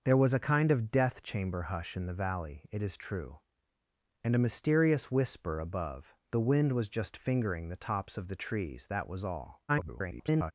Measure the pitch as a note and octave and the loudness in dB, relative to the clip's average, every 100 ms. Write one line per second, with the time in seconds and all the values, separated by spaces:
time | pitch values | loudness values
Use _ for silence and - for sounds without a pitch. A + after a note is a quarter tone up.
0 | C3+ C3 C3+ B2+ - D3 D#3 C3+ A2 C3+ | 6 6 6 4 4 4 6 4 4 2
1 | B2+ - - G#2+ F#2 F2+ D#2+ F2 E2+ F#2+ | 2 0 -6 -4 -2 -2 -4 -6 -4 -6
2 | F2+ F2+ F#2+ F#2 D#2 C#2+ - G#2 G2+ - | -4 -2 -2 -2 -6 -10 -10 -4 -4 -6
3 | - F#2+ C2 C2 _ _ _ _ _ _ | -6 -6 -6 -12 _ _ _ _ _ _
4 | _ _ A#2+ A#2+ A#2+ - - D#3 D#3+ D3 | _ _ 0 2 2 0 2 4 6 2
5 | - C3 B2+ - F2 D#2 E2 F#2 D#2+ C2+ | 2 0 0 -2 -4 -4 -4 -4 -4 -8
6 | - _ _ A#2 A2+ C#3+ D3 B2 G#2+ A2+ | -14 _ _ 0 2 4 4 2 -2 -4
7 | G2+ - - B2+ A2 E2+ E2 F2+ - G2+ | -4 -6 -2 0 0 -2 -6 -8 -4 -4
8 | - - F#2 F#2+ - A2 E2 A#1+ - G2+ | -4 -8 -8 -8 -4 -4 -4 -8 -6 -6
9 | - F#2 G2 E2 A#1+ - - D3 D#2 A#1 | -4 -6 -4 -6 -10 -18 -2 -2 -2 -8
10 | F2+ - - D#3 D#3 | -8 -6 0 0 2